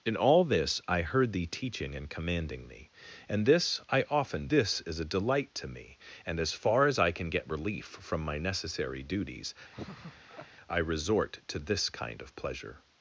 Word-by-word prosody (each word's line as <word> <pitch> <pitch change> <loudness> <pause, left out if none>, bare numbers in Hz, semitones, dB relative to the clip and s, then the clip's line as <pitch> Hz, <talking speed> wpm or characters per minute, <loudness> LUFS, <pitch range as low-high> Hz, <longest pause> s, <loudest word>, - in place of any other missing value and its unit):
In 110 -2 0
all 155 - +8
this 170 - +2
I 90 -1 +2
heard 130 +6 +3
thee 90 -3 -2
teaching 85 - -6
and 70 0 -9
commanding 80 -7 -4
me. 65 - -19 0.4
And 105 +1 0
this 175 +8 +5
I 135 0 +4
often 135 - 0
this - - +4
is 85 0 -6
a - - -3
delight 120 - 0
to - - -5
me 65 -1 -15 0.3
and 85 - -4
as 80 -1 0
far 140 - +4
as 145 -2 +3
I 85 - +6
can 85 0 -5
get - - -2
relief 80 +7 -4
from 85 -3 -6
my 75 -1 -4
necessary 80 -6 -3
duties, 60 -2 -5 1.1
I 85 - +1
resort 80 -2 0
to - - -4
this 75 - 0
kind - - -8
of - - -18
pleasure. - - -9
85 Hz, 180 wpm, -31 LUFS, 75-110 Hz, 1.1 s, all